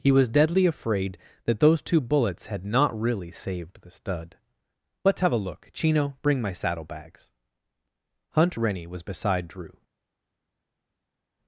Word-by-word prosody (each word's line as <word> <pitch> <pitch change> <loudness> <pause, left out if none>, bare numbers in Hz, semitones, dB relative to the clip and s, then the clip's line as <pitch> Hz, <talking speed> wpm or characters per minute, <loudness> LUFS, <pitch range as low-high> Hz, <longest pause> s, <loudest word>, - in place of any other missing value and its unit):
He 140 - +5
was 135 -2 +5
deadly 160 +9 +4
afraid 100 - -1 0.2
that 115 -2 0
those 155 0 +6
two 165 - +3
bullets 120 - 0
had 90 - -6
not 120 +3 +2
really 110 -6 -2
saved 90 0 -8
the 90 - -20
stud. 85 -2 -8 0.7
"Let's 195 -1 +3
have 180 - +4
a 110 -4 +1
look, 90 -5 -10
Chino, 150 -4 +1
bring 145 -3 +2
my 105 -4 -2
saddlebags!" 80 -4 -7 1.0
Hunt 160 -5 +3
Rennie 100 -7 -1
was 90 0 -10
beside 95 -1 -2
Drew. - - -13
110 Hz, 140 wpm, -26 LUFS, 90-145 Hz, 1.0 s, those